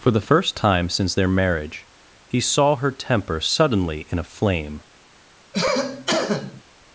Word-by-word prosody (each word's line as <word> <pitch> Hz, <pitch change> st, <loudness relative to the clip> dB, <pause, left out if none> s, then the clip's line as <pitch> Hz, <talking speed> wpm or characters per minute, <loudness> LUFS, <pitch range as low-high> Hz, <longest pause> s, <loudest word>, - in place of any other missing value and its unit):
For -, -, +4 dB
the 110 Hz, -3 st, 0 dB
first 160 Hz, -, +3 dB
time 90 Hz, -5 st, +2 dB
since 90 Hz, -2 st, 0 dB
their 95 Hz, 0 st, +1 dB
marriage 90 Hz, -5 st, -1 dB, 0.4 s
he 125 Hz, -, -1 dB
saw 145 Hz, +3 st, +4 dB
her 140 Hz, -1 st, -1 dB
temper 105 Hz, -10 st, -2 dB
suddenly 90 Hz, -, +1 dB
in 90 Hz, -, -3 dB
a 85 Hz, -, -6 dB
flame. 80 Hz, -8 st, -3 dB
95 Hz, 130 wpm, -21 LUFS, 85-125 Hz, 0.4 s, For